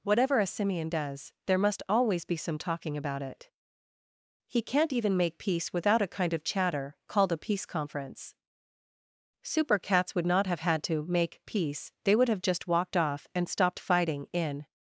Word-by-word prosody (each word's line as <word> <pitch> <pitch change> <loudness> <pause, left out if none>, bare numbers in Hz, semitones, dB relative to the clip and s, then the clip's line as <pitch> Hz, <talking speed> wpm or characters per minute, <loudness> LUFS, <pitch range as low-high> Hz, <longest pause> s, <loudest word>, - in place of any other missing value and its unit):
Whatever 245 +6 +4
a 200 - +2
simian 180 -5 -2
does, 145 -4 -4
there 185 -1 +3
must 205 0 +1
always 205 -5 +2
be 175 - -1
some 160 -1 -4
talking 165 -2 -4
about 140 -1 -4
it. 140 - -10 1.0
He 235 -2 0
can't 295 +5 +1
even 210 -6 +1
make 170 -2 0
peace 175 -5 -2
without 205 +6 +3
a 205 - +2
kind 180 -2 -2
of 160 -1 -2
chatter 150 -8 -1
called 195 -4 +3
a - - +1
peace 200 +4 -3
conference. 145 -4 -6 1.1
Super 310 -9 +2
cats 180 -1 +1
would 175 -1 0
not 190 +3 +3
have 175 -3 -1
had 160 -2 +1
to 155 -3 0
"make" 170 0 -1
peace: 160 -9 -3
they 200 +1 +6
would 250 +2 +5
have 215 -5 +1
just 180 -2 0
walked 175 +2 0
off 150 -4 0
and 175 -1 0
stopped 180 -2 +1
fighting. 165 -6 +1
In 150 -4 -3
175 Hz, 180 wpm, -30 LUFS, 160-200 Hz, 1.1 s, they